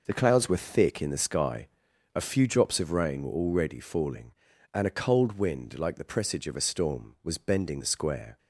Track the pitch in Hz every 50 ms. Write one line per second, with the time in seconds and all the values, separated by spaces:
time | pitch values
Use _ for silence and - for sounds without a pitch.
0 | _ - - - 131 120 123 127 117 - 90 87 - - - 117 98 73 - -
1 | 78 73 71 69 - - - 85 76 65 58 57 57 _ _ _ _ _ _ _
2 | _ _ _ 87 - - - 135 135 117 - 123 - - - - 90 78 85 87
3 | 85 78 69 69 69 64 50 80 87 87 87 90 80 69 - 60 - - - 85
4 | 78 71 64 55 57 58 _ _ _ _ _ _ _ _ - 104 101 98 - -
5 | - 127 123 127 127 113 104 98 101 90 73 65 62 53 57 65 80 85 76 -
6 | - - - 113 104 - - 82 - 78 64 65 - - - - 87 76 71 60
7 | 55 53 - _ _ 82 80 - _ - 98 95 95 78 71 69 69 - - -
8 | - 78 71 60 55 55 57 _ _